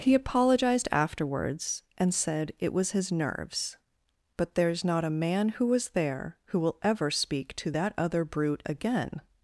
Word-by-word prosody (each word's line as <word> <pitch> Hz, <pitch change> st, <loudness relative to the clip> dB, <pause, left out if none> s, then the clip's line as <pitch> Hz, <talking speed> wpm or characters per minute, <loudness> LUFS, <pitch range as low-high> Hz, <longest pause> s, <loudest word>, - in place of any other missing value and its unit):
He 265 Hz, 0 st, +6 dB
apologized 250 Hz, -1 st, +4 dB
afterwards 150 Hz, -1 st, -1 dB
and 180 Hz, 0 st, +3 dB
said 155 Hz, -3 st, 0 dB
it -, -, -1 dB
was 185 Hz, 0 st, +1 dB
his 190 Hz, -1 st, -1 dB
nerves. 155 Hz, -6 st, -2 dB, 0.6 s
But 170 Hz, 0 st, -3 dB
there's 170 Hz, -1 st, +2 dB
not 165 Hz, -2 st, +1 dB
a 160 Hz, -, -1 dB
man 170 Hz, +7 st, +1 dB
who 245 Hz, +2 st, 0 dB
was 245 Hz, 0 st, +2 dB
there 160 Hz, -3 st, -2 dB
who 195 Hz, -, -1 dB
will 165 Hz, -1 st, 0 dB
ever 200 Hz, -8 st, +1 dB
speak 145 Hz, -2 st, -1 dB
to 165 Hz, -, -3 dB
that 165 Hz, +8 st, -1 dB
other 170 Hz, +1 st, +1 dB
brute 150 Hz, -2 st, -2 dB
again." 185 Hz, -, -2 dB
170 Hz, 165 wpm, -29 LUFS, 155-210 Hz, 0.6 s, He